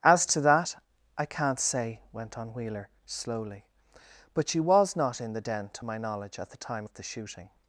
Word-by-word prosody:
"As 170 +3 +9
to 155 - +4
that, 150 +4 +5 0.4
I 150 - 0
can't 145 -4 -1
say," 115 -4 0
went 115 +1 -11
on 115 -1 -9
Wheeler, 110 -4 -7 0.2
slowly, 110 -4 -6 0.7
"but 160 -1 0
she 165 - +2
was 190 +4 +6
not 125 -7 0
in 115 -2 -6
the 110 - -5
den, 105 -2 -5
to - - -11
my 110 -1 -5
knowledge, 105 -3 -7
at - - -9
the - - -18
time 110 -3 -7
of 105 - -14
the - - -15
shooting." 100 -5 -10
115 Hz, 205 wpm, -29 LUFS, 110-150 Hz, 0.7 s, As